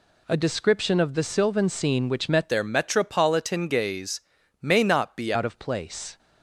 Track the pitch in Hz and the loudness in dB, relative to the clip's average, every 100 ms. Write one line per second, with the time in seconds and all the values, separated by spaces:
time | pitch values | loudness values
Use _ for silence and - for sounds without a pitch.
0 | _ _ - 165 160 - - 208 - 180 | _ _ -4 0 0 0 2 2 2 2
1 | 156 143 151 - 202 208 196 - 151 131 | 2 0 -2 0 0 2 0 0 0 0
2 | 127 127 - 160 - 110 107 123 - 220 | 0 -2 2 0 2 -2 0 -2 0 -2
3 | 202 - 160 160 - 175 170 131 107 95 | 0 2 2 2 -2 -4 0 0 -2 -4
4 | 95 - _ _ _ _ 135 196 214 156 | -8 -10 _ _ _ _ 0 2 4 2
5 | 117 - 113 107 113 - - 117 82 - | 0 -6 -2 -2 -2 -6 -6 -6 -6 -12
6 | - - _ _ | -14 -18 _ _